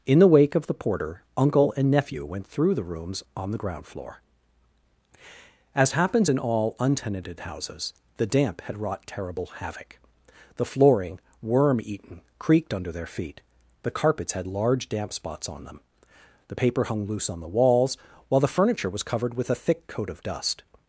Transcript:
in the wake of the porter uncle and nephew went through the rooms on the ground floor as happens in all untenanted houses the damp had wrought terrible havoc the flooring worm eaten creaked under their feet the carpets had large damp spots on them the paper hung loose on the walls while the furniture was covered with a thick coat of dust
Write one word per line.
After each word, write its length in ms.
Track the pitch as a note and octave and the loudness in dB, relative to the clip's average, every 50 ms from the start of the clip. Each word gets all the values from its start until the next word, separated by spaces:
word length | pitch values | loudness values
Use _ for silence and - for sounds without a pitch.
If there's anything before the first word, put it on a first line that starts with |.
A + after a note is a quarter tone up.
| _ | _
in 100 | - C3+ | 6 8
the 100 | D#3+ G3 | 8 8
wake 280 | F#3 D#3 C#3+ D3 C#3+ - | 10 10 8 6 6 2
of 100 | E3 D3+ | -4 -2
the 80 | - - | -2 -6
porter 480 | - - A2+ F#2+ D#2+ D#2+ D#2 F2+ - _ _ _ | -4 -2 -4 -2 -2 -4 -6 -8 -12 _ _ _
uncle 380 | - C3+ C#3+ C3+ D3 C#3+ C#3 - | 2 2 4 6 4 4 4 2
and 140 | C#3 C3+ C#3 | 0 2 2
nephew 340 | C#3 C#3+ C3+ - - C#2+ C#2 | 2 2 0 -2 -10 -10 -8
went 220 | D2+ F2 G2 F#2+ | -8 -8 -10 -10
through 260 | _ - - D3+ F#3+ G3 | _ -4 -2 0 0 0
the 100 | C3+ F2+ | -2 -4
rooms 380 | F2 E2+ D#2+ E2 F2 F#2+ - - _ _ | -6 -8 -8 -8 -8 -10 -10 -12 _ _
on 140 | - F#2 F#2+ | -8 -6 -6
the 60 | G#2+ | -6
ground 280 | G#2+ - F#2+ E2+ - - | -6 -6 -6 -8 -8 -14
floor 360 | - - - B1+ - - - _ _ _ _ _ _ _ _ _ _ _ _ _ _ _ _ _ _ _ _ - - - - - - _ _ _ _ _ | -14 -14 -14 -14 -14 -16 -18 _ _ _ _ _ _ _ _ _ _ _ _ _ _ _ _ _ _ _ _ -20 -20 -20 -20 -20 -20 _ _ _ _ _
as 160 | C#3+ C3+ C3+ | 2 2 2
happens 400 | - D3+ F3 F#3+ - A#3 G#3 D#3 | 2 0 0 2 2 2 2 2
in 100 | C3 C3 | 0 0
all 380 | - A#2+ A#2 A2 A2 A2+ - - | 0 0 0 0 0 -2 -2 -2
untenanted 640 | B2 C3+ C#3+ C3 - A2 G2+ F#2+ F2 F2+ F2 - | 0 0 0 -2 -2 -6 -6 -6 -8 -10 -12 -12
houses 520 | - E2+ D#2 D#2 - - D2+ D#2+ - - _ _ _ _ _ | -12 -12 -10 -10 -12 -12 -10 -12 -12 -12 _ _ _ _ _
the 100 | - A#2 | -4 -2
damp 360 | G2+ C3 C#3 C#3+ A2 F2 - | 0 2 2 2 0 -4 -8
had 160 | - - G#2+ | -12 -12 -10
wrought 280 | G#2 G#2+ G2+ G2 - _ | -6 -6 -6 -6 -8 _
terrible 420 | - - A2 G2 F2 F2 F2+ F2 - - | -12 -10 -8 -8 -6 -6 -8 -8 -8 -10
havoc 420 | - - E2+ - - - _ - _ _ _ _ _ _ - _ - - _ _ | -10 -10 -10 -10 -12 -18 _ -20 _ _ _ _ _ _ -20 _ -20 -20 _ _
the 100 | - G2+ | -4 -4
flooring 540 | - - C3+ C#3 C#3+ B2+ G2+ F#2 E2+ F2 - _ _ _ _ | -4 4 6 6 6 6 6 0 -6 -10 -14 _ _ _ _
worm 400 | - A2 A#2 C3 C#3+ D3 C3 A2+ | -4 0 2 4 4 4 2 0
eaten 400 | - G#2+ G#2 F#2+ - - F2 E2+ _ _ _ _ | -2 -4 -10 -10 -10 -18 -20 -20 _ _ _ _
creaked 340 | - - D#3+ D#3+ D#3+ _ - | 2 4 4 4 4 _ -6
under 200 | F#2+ F2 F2 D#2+ | -4 -4 -6 -6
their 120 | E2+ E2 | -8 -10
feet 360 | - - - F2+ D2+ - - _ _ _ _ _ _ _ _ - | -8 -8 -8 -8 -8 -10 -16 _ _ _ _ _ _ _ _ -8
the 80 | A#2+ | -6
carpets 420 | - - - D#3 D3+ - F2 - - | -4 2 2 2 2 2 -4 -6 -6
had 140 | F#2+ F2+ | -6 -6
large 420 | F#2 F#2+ G2+ G#2+ A#2+ C3+ C3 - | -4 -4 0 2 2 2 0 -2
damp 260 | _ A2+ G#2+ G#2 G2+ - | _ -4 -4 -4 -6 -10
spots 360 | - - D#2+ D#2+ - - - | -10 -10 -10 -10 -10 -10 -12
on 160 | D#2+ D2 C#2+ | -12 -12 -14
them 160 | C#2+ D2 C#2+ _ _ _ _ _ _ _ - - _ _ _ _ _ | -14 -16 -16 _ _ _ _ _ _ _ -20 -20 _ _ _ _ _
the 60 | G2+ | -4
paper 320 | - C3 B2 A#2+ C3 A#2 | 0 0 0 2 0 -2
hung 220 | - A2+ G#2+ G#2 | -2 -2 -4 -4
loose 220 | G2 A2 G2 - - | -4 -4 -6 -4 -6
on 100 | F2 E2+ | -6 -8
the 80 | D#2+ | -10
walls 500 | D#2+ F2+ A2+ B2+ C3 A#2+ B2 C3 C3+ - - - - - - _ | -4 2 4 4 6 6 4 2 0 -2 -10 -16 -20 -20 -20 _
while 140 | _ C3+ C3+ | _ 2 2
the 60 | C#3 C3+ | 2 2
furniture 400 | - - F#3+ A#3+ A3+ - - F#2+ | 2 2 2 2 2 -2 -4 -6
was 140 | F2+ G#2 - | -6 -6 -4
covered 320 | - - A#2 B2 A#2+ A#2+ | -4 -2 -2 -2 -2 -2
with 140 | B2 B2 - | -4 -2 -2
a 60 | B2 | -4
thick 320 | - - - E3 - _ | -2 0 0 0 0 _
coat 220 | - - - G#2+ F#2 | -10 -8 -6 -6 -6
of 120 | E2+ - - | -8 -10 -8
dust 420 | G2+ E2+ - - - - - _ _ _ _ _ | -8 -8 -6 -6 -6 -8 -8 _ _ _ _ _